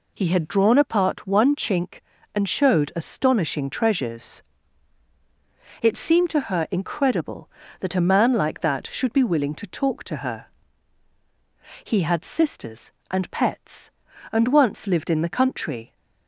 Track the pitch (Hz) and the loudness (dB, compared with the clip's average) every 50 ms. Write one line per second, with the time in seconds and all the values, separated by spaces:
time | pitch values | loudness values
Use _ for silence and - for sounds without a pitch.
0 | _ _ _ - 202 165 180 180 156 - - 196 196 214 240 277 294 _ - 214 | _ _ _ -2 0 2 2 0 0 0 0 2 4 4 4 4 2 _ 0 0
1 | 185 190 - - - 190 196 202 233 277 294 - - - 202 175 175 - - - | 0 0 -2 -4 -6 0 2 4 4 4 2 0 -2 -2 0 -2 -2 -4 -10 -20
2 | _ _ _ _ _ _ _ 208 202 - - - 285 269 214 156 147 - - 170 | _ _ _ _ _ _ _ -2 -2 -2 0 2 4 4 4 4 2 0 -2 -8
3 | - - - - - 262 254 220 165 - - 151 135 139 - - 226 226 202 - | -8 -8 -6 0 2 2 2 2 0 -2 -2 -4 -4 -4 -4 0 0 0 0 0
4 | 143 117 117 117 - - - - _ _ _ _ _ _ _ _ _ _ _ _ | -4 -6 -6 -10 -14 -16 -18 -18 _ _ _ _ _ _ _ _ _ _ _ _
5 | _ _ _ _ _ _ _ _ _ _ _ _ _ - - - - 226 - - | _ _ _ _ _ _ _ _ _ _ _ _ _ -20 -12 0 0 0 0 0
6 | - - 330 349 359 330 - 302 254 - 196 170 160 - - 175 185 - - - | 0 2 4 4 4 2 0 -2 -2 0 -2 -2 -2 -2 -4 -4 -4 -6 -4 0
7 | 277 262 226 180 151 - - - - _ _ - - - - _ - - - 185 | 0 2 2 0 -4 -4 -10 -12 -14 _ _ -20 -20 -20 -12 _ -6 -2 0 0
8 | 170 180 190 196 226 254 254 214 151 151 - - - 156 139 139 - - - - | 2 4 4 4 4 4 2 2 0 -2 -2 -2 -2 -2 -2 -2 -6 -8 -4 -2
9 | - 240 _ 277 262 208 175 151 143 143 156 - - - - - 277 269 262 - | -2 0 _ 0 2 2 2 0 0 -2 -4 -8 -8 -10 -4 -2 -2 -2 -2 -4
10 | - - 165 127 143 127 113 110 117 _ _ _ _ _ _ _ _ _ _ _ | -8 -8 -8 -6 -6 -6 -8 -8 -12 _ _ _ _ _ _ _ _ _ _ _
11 | _ _ _ _ _ _ _ _ _ _ _ _ _ - - - _ - 226 202 | _ _ _ _ _ _ _ _ _ _ _ _ _ -20 -20 -20 _ 0 0 0
12 | 165 151 175 165 - - - - 330 - - - - - 226 - - - _ _ | 2 2 0 -2 -2 -6 0 0 0 0 0 -8 -10 -12 -12 -14 -18 -20 _ _
13 | _ _ - 190 190 - - - 254 170 - _ _ - - - - - _ _ | _ _ -2 -2 -2 -4 -2 0 0 0 -2 _ _ -14 -14 -14 -14 -18 _ _
14 | _ _ _ - - - - 226 226 247 254 302 269 208 - - - 196 185 160 | _ _ _ -20 -16 -4 0 0 2 4 4 4 4 4 0 -4 -2 0 0 0
15 | - - 165 156 160 170 - - 262 262 - - - - 131 113 113 _ _ _ | 2 0 0 0 0 -2 0 0 0 0 0 -4 -6 -6 -6 -8 -10 _ _ _
16 | _ _ _ _ _ | _ _ _ _ _